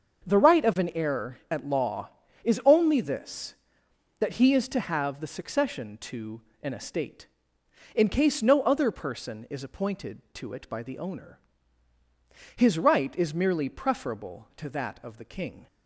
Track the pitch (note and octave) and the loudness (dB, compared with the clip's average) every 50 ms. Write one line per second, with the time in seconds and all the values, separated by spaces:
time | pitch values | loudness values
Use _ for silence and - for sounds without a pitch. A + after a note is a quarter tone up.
0 | _ _ _ _ - F#3 G3 G3+ A#3 D#4 F4 E4 - A3+ F3+ F#3+ F3+ E3+ - E3 | _ _ _ _ -4 2 4 6 8 8 6 6 4 2 2 2 -2 -2 -2 -2
1 | D#3+ D3 C#3 A#2+ G#2 B2 C3 - _ _ E3 D3 - C#3+ C#3 C3+ B2+ A2 G#2 G2 | -2 0 -2 -2 -4 -8 -10 -14 _ _ -6 -4 -2 -2 0 0 0 0 -2 -6
2 | G2+ - _ _ _ _ _ _ - G#3+ G#3+ - - C#4 D4+ E4+ E4+ D#4 D#4 B3+ | -8 -12 _ _ _ _ _ _ 0 0 0 4 8 8 8 8 6 4 2 2
3 | E3 C3+ C3 - - - - - - - - _ _ _ _ _ _ _ _ _ | 0 -2 -4 -4 -6 -12 -14 -14 -14 -16 -16 _ _ _ _ _ _ _ _ _
4 | _ _ _ _ A3 - - - B3 C4 C#4 C4 - - - B3+ - - E3 D3+ | _ _ _ _ -4 -4 2 4 4 6 6 4 0 0 -4 -4 -2 -2 -2 -2
5 | C#3+ C#3+ C3+ C#3+ D#3 D3 - - - - - C#4 C#4+ B3 - - A#2+ G#2 G#2 G#2+ | -2 -2 -4 -6 -10 -10 -10 -12 -12 -4 0 0 0 0 -4 -10 -10 -10 -12 -14
6 | - - - A#2 A2 A2 A2 A2+ _ _ _ _ - C#3+ B2 G2+ - - - E3+ | -12 -10 -10 -8 -8 -8 -10 -12 _ _ _ _ -8 -8 -8 -8 -12 -8 -6 -6
7 | C#3 - - - - _ _ _ _ _ _ _ _ _ _ _ - - - - | -6 -6 -10 -20 -20 _ _ _ _ _ _ _ _ _ _ _ -20 -6 2 2
8 | A3 G3+ - B3 D4+ D4+ - - A3 A3+ C#4 D4 - A3+ C#4 C4+ D4 A#3 - - | 2 2 4 2 2 2 2 2 4 4 4 4 4 2 2 2 0 -2 -2 -4
9 | - C#3+ A#2+ - - B2 A2 G#2+ A#2 - C#3+ C3 C#3 C3 - - G3 G3+ G3 G3 | -8 -8 -8 -8 -10 -12 -12 -12 -10 -10 -10 -10 -10 -12 -8 -6 -4 -4 -4 -6
10 | - G#3 - - _ _ _ - C#3 G#2+ A#2+ C3 - _ A2+ A2+ A#2 C3+ C3 - | -8 -12 -12 -12 _ _ _ -12 -10 -10 -10 -12 -10 _ -10 -10 -8 -10 -10 -10
11 | D#3 F#3+ F3+ - E2 E2+ - _ _ _ _ _ _ _ _ _ _ _ _ _ | -8 -10 -10 -10 -14 -18 -20 _ _ _ _ _ _ _ _ _ _ _ _ _
12 | _ _ _ _ _ _ _ - - - - - B3 A#3 E3 D#3+ F#3+ C#4+ D#4+ F3 | _ _ _ _ _ _ _ -20 -20 -20 0 4 4 4 4 4 4 4 4 4
13 | C3+ C3 - F3+ F3 D3+ D3 E3+ F#3 F#3+ F3+ D#3+ C#3+ C3+ - - - C4+ B3+ - | 0 -2 -2 -2 -2 -2 0 0 0 0 0 0 -2 -4 -6 -4 -4 -4 -4 -2
14 | - C3 A2+ G2+ G#2 F#2 F2 - A2+ _ _ - D3+ C#3+ A#2+ C#3+ B2+ G#2 - - | -6 -8 -8 -8 -10 -14 -14 -14 -18 _ _ -12 -12 -8 -6 -6 -6 -6 -10 -12
15 | - B2 G#2+ - A#2 _ - F#3+ F3 A#2 E2+ D2+ - _ _ _ _ | -16 -16 -16 -16 -20 _ -10 -10 -8 -10 -10 -16 -20 _ _ _ _